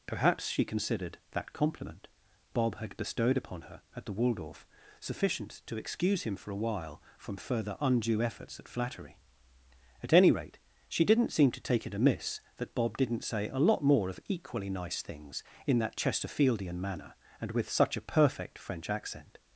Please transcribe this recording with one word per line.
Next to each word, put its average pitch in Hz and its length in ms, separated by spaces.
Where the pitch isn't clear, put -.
Perhaps - 420
she - 160
considered 101 540
that - 200
compliment(?) 151 540
Bob 113 240
had 110 200
bestowed 123 400
upon 90 260
her 90 200
at - 120
the 104 60
Waldorf 98 520
sufficient - 680
to 113 100
excuse 180 460
him 101 120
for - 140
a 101 100
while 90 440
from 101 180
further 107 460
undue 113 400
efforts - 380
at - 80
flattery. 123 500
At 113 120
any 180 180
rate, 82 300
she - 160
didn't 214 300
seem 135 200
to - 80
take 120 260
it 101 80
amiss 110 460
that - 160
Bob 117 220
didn't 117 280
say 107 240
a 131 100
lot 180 240
more 127 260
of 92 200
equally 98 400
nice 90 320
things 76 420
in 123 140
that 110 180
Chesterfieldian 107 840
manner 92 360
and 107 100
with 113 180
such - 280
a 110 40
perfect - 580
French 87 300
accent. 98 500